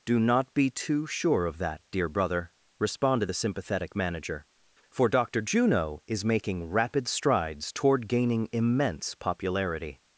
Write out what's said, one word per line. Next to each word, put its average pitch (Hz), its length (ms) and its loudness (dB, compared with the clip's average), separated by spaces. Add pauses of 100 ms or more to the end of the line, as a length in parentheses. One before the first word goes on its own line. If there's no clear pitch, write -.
','Do 120 140 4
not 120 360 2
be 139 160 4
too 151 340 -4
sure 139 400 0
of 80 140 -4
that, 80 220 -4 (100)
dear 87 180 0
brother," 87 440 -2 (260)
responded 110 500 0
the 92 80 -4
sympathetic 92 640 -4
manager, 85 500 -4 (460)
"for 135 160 2
Doctor 123 320 2
Juno 107 640 2
is 101 180 -4
making 98 460 0
rapid 120 380 0
strides 80 640 0
toward 135 340 2
gaining 120 460 0
immense 117 640 0
popularity." 90 840 -4 (160)